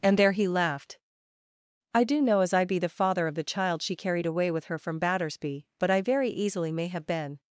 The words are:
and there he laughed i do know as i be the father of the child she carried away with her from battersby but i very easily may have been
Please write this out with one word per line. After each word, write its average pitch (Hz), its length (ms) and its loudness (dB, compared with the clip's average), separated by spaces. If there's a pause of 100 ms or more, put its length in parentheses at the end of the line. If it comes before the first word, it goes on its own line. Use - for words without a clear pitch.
and 196 140 6
there 196 140 6
he 196 160 0
laughed 175 520 -2 (920)
i 233 100 6
do 285 180 0
know 226 180 4
as 180 140 2
i 185 120 4
be 185 140 0
the 170 100 0
father 180 380 0
of 151 80 -4
the 160 80 -4
child 170 380 -2
she - 140 -4
carried 175 340 -2
away 175 240 0
with 160 140 -4
her 160 140 -6
from 160 200 -6
battersby 160 680 -4 (120)
but 185 120 0
i 190 100 2
very 262 280 0
easily 185 420 -2
may 165 160 -4
have 175 200 -8
been 147 320 -6 (180)